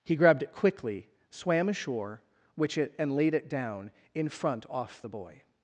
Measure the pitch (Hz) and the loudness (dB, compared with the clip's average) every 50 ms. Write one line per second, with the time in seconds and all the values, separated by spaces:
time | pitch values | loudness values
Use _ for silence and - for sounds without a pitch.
0 | _ - 165 147 175 170 156 131 - - - - - 196 185 - - 117 104 98 | _ -2 2 6 8 8 8 6 0 -8 -2 2 2 2 2 2 -6 -6 -6 -6
1 | - _ _ _ _ _ - - - 180 170 165 175 202 202 - - 147 123 113 | -10 _ _ _ _ _ -20 -6 0 2 2 4 2 0 -2 -4 -4 -4 -4 -4
2 | 101 104 107 107 _ _ _ _ _ _ _ - 156 147 - 160 143 - - - | -4 -6 -10 -14 _ _ _ _ _ _ _ -2 -2 0 2 -2 -2 -2 -2 -4
3 | 156 143 139 143 156 160 151 151 - 127 143 135 127 113 104 98 98 107 _ _ | -2 0 2 2 2 2 2 0 -4 -4 -6 -6 -6 -6 -8 -8 -12 -14 _ _
4 | _ _ _ 156 156 151 - - - 156 131 110 - - 160 131 120 - - - | _ _ _ -4 -4 -4 -4 -2 -2 -2 -2 -2 -6 -6 -6 -6 -6 -6 -12 -14
5 | - 110 98 107 90 82 76 69 _ _ _ _ | -14 -12 -10 -10 -12 -12 -16 -20 _ _ _ _